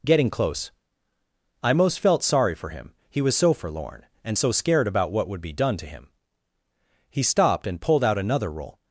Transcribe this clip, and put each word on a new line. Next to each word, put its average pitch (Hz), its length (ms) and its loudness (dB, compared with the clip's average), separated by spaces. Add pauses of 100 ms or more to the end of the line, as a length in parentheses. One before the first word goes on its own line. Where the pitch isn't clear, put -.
Getting 139 280 4
close - 400 -4 (880)
I 123 120 2
most 175 260 2
felt 180 240 2
sorry 117 320 2
for 82 140 -12
him, 69 260 -14 (120)
he - 140 -4
was 135 160 2
so 170 160 4
forlorn, 78 540 -8 (160)
and 110 160 -4
so 127 160 0
scared 156 340 2
about 95 240 0
what 98 160 0
would 92 140 -8
be 82 120 -10
done 123 240 -2
to 78 100 -12
him. 67 240 -18 (960)
He 139 140 -4
stopped 131 420 2
and 90 160 -6
pulled 151 220 2
out 107 160 2
another 107 320 -2
roll 76 280 -12 (120)